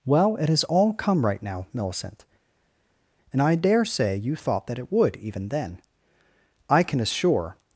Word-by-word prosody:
"Well, 175 +11 +4
it 155 - -1
has 160 -1 +4
all 195 +6 +3
come 195 - +1
right 100 0 -2
now, 95 -2 -8
Millicent, 100 -7 -7 1.1
and 135 - 0
I 150 +4 +4
dare 200 +7 +3
say 105 - -1
you 120 +9 -4
thought 155 - -3
that 120 0 -7
it 125 - -13
would, 225 +2 +3
even 100 -2 -9
then." 95 - -5 0.9
"I 170 - +6
can 145 -7 -2
assure 110 - 0
145 Hz, 170 wpm, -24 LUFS, -, 1.1 s, I